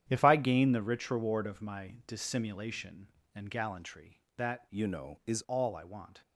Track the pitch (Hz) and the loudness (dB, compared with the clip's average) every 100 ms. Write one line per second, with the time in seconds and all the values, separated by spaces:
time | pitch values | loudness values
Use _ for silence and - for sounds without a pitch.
0 | _ 127 143 156 135 127 135 120 104 120 | _ 6 8 8 6 6 6 4 2 -2
1 | - 120 113 107 104 95 107 101 95 117 | -2 -2 0 0 -2 -6 -8 -8 -10 -14
2 | - 110 - 127 110 98 110 - 92 85 | -12 -8 -2 -2 -2 -4 -8 -8 -10 -16
3 | 98 _ _ 104 101 117 110 90 85 - | -20 _ _ -12 -8 -4 -4 -4 -10 -16
4 | 85 - _ - 120 123 _ 101 107 82 | -20 -20 _ -4 -4 -4 _ -2 0 -2
5 | 69 73 - 110 - 127 123 87 87 101 | -8 -10 -4 -4 -2 0 0 -2 -12 -14
6 | 87 98 _ | -14 -20 _